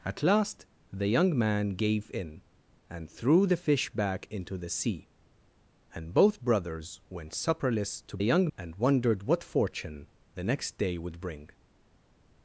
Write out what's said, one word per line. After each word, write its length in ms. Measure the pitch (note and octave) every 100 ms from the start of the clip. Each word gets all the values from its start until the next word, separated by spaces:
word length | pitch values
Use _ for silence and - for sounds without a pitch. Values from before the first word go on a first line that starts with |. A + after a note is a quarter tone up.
At 200 | F#2+ -
last 420 | D#3 G#3+ G3+ - - _ _
the 160 | G2 G2+
young 300 | A#2+ F#3 C#3
man 340 | G#2+ G#2 G#2
gave 400 | F#2+ G#2+ G#2+ -
in, 300 | A2+ E2 D#2 _ _ _ _ _
and 200 | F2 D#2+
threw 360 | - A#2+ E3
the 120 | G3 F3
fish 320 | - C#3+ -
back 360 | A2 G2+ F#2+ -
into 280 | G#2 F2 F#2+
the 120 | F2
sea; 400 | - A#2+ E2+ - _ _ _ _ _ _ _ _
and 180 | - D#2+
both 300 | A2 G#3 -
brothers 600 | A#2+ G#2+ E2+ D#2+ D#2+ - _
went 260 | F2+ D#2+
supperless 680 | - - D#3+ C3+ A2+ G2+ - -
to 100 | F#2
young, 300 | G#2+ D#3+ F3 -
and 180 | E2+
wondered 480 | F2 B2 C#3 A#2+ G2+
what 200 | G2+ D#3+
fortune 640 | - C#3+ G2+ - F2+ D2+ C2+ _ _
the 80 | -
next 340 | F#2 C#3+ - -
day 220 | F#2+ F2
would 200 | E2+ E2+
bring. 300 | F#2 D2+ D2+ _ _ _ _ _ _ _ _ _